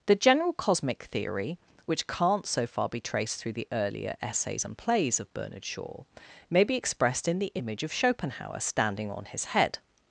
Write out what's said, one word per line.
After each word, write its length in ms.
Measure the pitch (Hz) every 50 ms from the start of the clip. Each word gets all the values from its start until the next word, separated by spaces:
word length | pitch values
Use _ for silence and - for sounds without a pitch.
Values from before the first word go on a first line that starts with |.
| _
The 80 | - 202
general 380 | 196 - 254 262 302 330 359 330
cosmic 500 | - - - 180 - - 131 - _ -
theory 520 | - - 113 101 101 98 98 98 127 175 - _ _ _ - _
which 220 | - 160 - -
can't 400 | - - - 175 180 202 202 -
so 180 | - - 139 120
far 220 | - - - 110 107
be 100 | - 120
traced 400 | - - - 107 110 107 - -
through 140 | - 117 110
the 140 | 120 - _
earlier 440 | - 113 101 101 107 107 104 104 - _
essays 420 | - 113 107 - - 107 107 107 -
and 140 | 107 110
plays 420 | - - 233 240 226 165 123 113 -
of 140 | 107 _ _
Bernard 320 | 110 104 101 - 101 -
Shaw 380 | - - - 50 - - - - _ _ - - - - - - _
may 140 | 165 175 -
be 120 | 220 262
expressed 520 | 247 - - - _ 131 120 127 - -
in 120 | 170 170 185
the 120 | 202 185 _
image 280 | - 127 113 110 - 156
of 80 | 160
Schopenhauer 680 | - - - 247 247 - - 139 - - 101 104 - -
standing 500 | - - - - 113 107 98 104 107 104
on 160 | 101 98 101
his 200 | - - 160 -
head. 340 | - - 214 143 - - - _ _ _ _ _ _